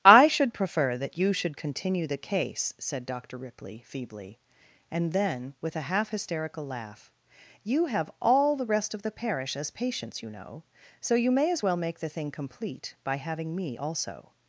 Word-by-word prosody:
"I 230 +9 +15
should 285 -5 +3
prefer 155 - 0
that 140 +5 -6
you 195 +2 +4
should 175 -5 -1
continue 165 +4 -2
the 140 -1 -2
case," 185 +6 -1
said 135 -5 -4
Doctor 125 0 -7
Ripley 120 -3 -12
feebly, 110 -5 -10 0.5
and 170 -1 -1
then, 150 -10 0
with 160 0 -4
a 160 0 -4
half 215 +3 +2
hysterical 160 -7 -4
laugh, 115 -6 -9 0.5
"You 295 +10 +2
have 160 - -1
all 280 +4 +6
the 260 -3 -3
rest 215 0 +1
of 205 - -8
the 220 - -2
parish 170 - -3
as 145 +1 -3
patients, 240 - -4
you 110 - -9
know, 105 - -13 0.4
so 235 - +2
you 245 +2 +4
may 290 +6 +4
as 330 -11 0
well 185 -3 +3
make 165 -1 -4
the 160 -2 -4
thing 150 -2 -5
complete 145 - -8
by 135 0 0
having 160 +3 -5
me 155 -11 -4
also." 155 +3 -5
160 Hz, 185 wpm, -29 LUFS, 135-210 Hz, 0.5 s, I